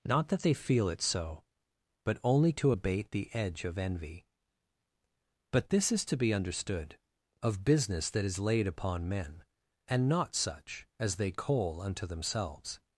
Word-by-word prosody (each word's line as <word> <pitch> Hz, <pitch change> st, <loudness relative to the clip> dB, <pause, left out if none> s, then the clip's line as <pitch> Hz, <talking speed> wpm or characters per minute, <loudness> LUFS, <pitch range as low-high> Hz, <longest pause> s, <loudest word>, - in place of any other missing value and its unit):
Not 155 Hz, +5 st, +2 dB
that 195 Hz, -3 st, +1 dB
they 165 Hz, -4 st, +5 dB
feel 120 Hz, -7 st, +2 dB
it 85 Hz, -, -6 dB
so, 80 Hz, -3 st, 0 dB, 0.6 s
but 110 Hz, -, -1 dB
only 140 Hz, +7 st, +6 dB
to 140 Hz, -1 st, +4 dB
abate 95 Hz, -3 st, 0 dB
the 100 Hz, -1 st, -4 dB
edge 100 Hz, -8 st, -3 dB
of 90 Hz, 0 st, -5 dB
envy. 90 Hz, -3 st, -5 dB, 1.3 s
But -, -, +2 dB
this 195 Hz, +3 st, +4 dB
is 215 Hz, -4 st, +2 dB
to 155 Hz, -, 0 dB
be 115 Hz, -4 st, +3 dB
understood, 90 Hz, -4 st, -3 dB, 0.5 s
of 105 Hz, -4 st, -1 dB
business 105 Hz, -, +3 dB
that 110 Hz, -2 st, 0 dB
is 95 Hz, -1 st, -2 dB
laid 110 Hz, +1 st, +2 dB
upon 90 Hz, -2 st, -4 dB
men, 85 Hz, -4 st, -6 dB, 0.4 s
and 125 Hz, 0 st, +2 dB
not 170 Hz, +4 st, +2 dB
such, -, -, -2 dB
as 110 Hz, -4 st, 0 dB
they 100 Hz, -3 st, -1 dB
coal 90 Hz, -, -1 dB
unto 95 Hz, -1 st, -5 dB
themselves. 85 Hz, -1 st, -4 dB
100 Hz, 160 wpm, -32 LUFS, 90-125 Hz, 1.3 s, only